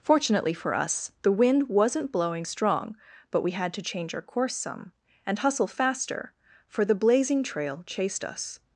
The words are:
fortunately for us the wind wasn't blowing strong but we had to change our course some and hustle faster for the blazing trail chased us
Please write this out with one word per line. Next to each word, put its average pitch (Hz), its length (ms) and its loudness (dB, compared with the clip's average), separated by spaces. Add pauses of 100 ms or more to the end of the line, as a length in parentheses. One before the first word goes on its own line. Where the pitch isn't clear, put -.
fortunately 226 520 4
for 165 200 -4
us - 380 -4 (100)
the 196 100 4
wind 254 380 4
wasn't 233 420 2
blowing 170 340 -2
strong 202 520 -2 (360)
but - 120 2
we 180 80 0
had 180 220 -4
to 196 100 -10
change 170 320 -8
our 165 60 -6
course 254 340 -4
some - 380 -10 (320)
and 196 140 -2
hustle 269 280 2
faster - 680 -4 (360)
for 208 160 0
the 208 100 4
blazing 262 480 4
trail 147 440 -6
chased - 360 -4
us - 380 -10 (160)